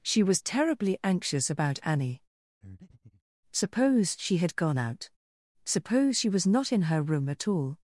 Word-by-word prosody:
She 220 - +3
was 190 -3 +3
terribly 250 -9 0
anxious 175 -8 0
about 145 -3 -2
Annie. 135 -5 -2 1.3
Suppose 225 - +2
she 185 - 0
had 175 -2 -1
gone 155 -6 0
out! 120 -1 -6 0.5
Suppose 255 - +1
she 230 - +2
was 195 -2 +1
not 260 +8 +3
in 215 -7 +2
her 160 -2 0
room 145 -2 -1
at 145 +9 -5
all! 150 -6 -2
180 Hz, 150 wpm, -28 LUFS, 150-220 Hz, 1.3 s, She